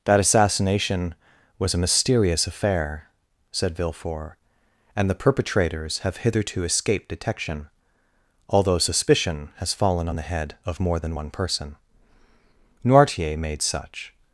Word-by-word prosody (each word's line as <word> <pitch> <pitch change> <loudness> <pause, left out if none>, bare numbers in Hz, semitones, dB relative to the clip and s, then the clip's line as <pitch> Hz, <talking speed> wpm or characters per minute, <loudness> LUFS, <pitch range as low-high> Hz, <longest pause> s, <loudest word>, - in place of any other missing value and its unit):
"That 100 0 +6
assassination 100 -3 +3 0.4
was 95 -2 0
a 85 - 0
mysterious 90 -4 +4
affair," 80 -5 -3 0.4
said 90 -4 -2
Villefort, 80 -2 -7 0.6
"and 100 -2 +1
the 95 -1 -3
perpetrators 80 -1 0
have 95 -3 -4
hitherto 110 -5 -1
escaped 85 0 0
detection, 75 -2 -7 0.8
although 100 -4 +3
suspicion 75 +1 +2
has 85 - -2
fallen 90 -4 0
on 85 - -4
the 80 0 -8
head 80 -4 -5
of - - -6
more 85 -3 -1
than 80 -1 -7
one 75 -1 -9
person." 75 0 -4 1.1
Noirtier 125 - +5
made 75 -1 -6
such - - -3
85 Hz, 125 wpm, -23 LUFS, 80-100 Hz, 1.1 s, That